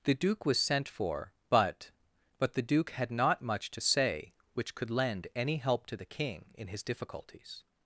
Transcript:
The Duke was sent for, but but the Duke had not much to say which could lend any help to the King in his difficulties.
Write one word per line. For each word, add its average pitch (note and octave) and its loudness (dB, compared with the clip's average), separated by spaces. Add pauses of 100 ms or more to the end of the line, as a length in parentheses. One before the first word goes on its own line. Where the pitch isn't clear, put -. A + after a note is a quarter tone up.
The C#3 4
Duke G3 0
was C3+ 4
sent C#3 2
for, E2 -2 (200)
but G2+ 4 (480)
but - 0
the C3 0
Duke D3 2
had A#2+ -4
not B2+ 2
much G#2+ -4
to - -10
say G#2+ 0 (220)
which - -4
could A#2 -6
lend A#2 -2
any C#3 0
help B2 0
to A#2 -8
the F#2+ -12
King C3 -6
in G2 -10
his G2+ -8
difficulties. - -10 (220)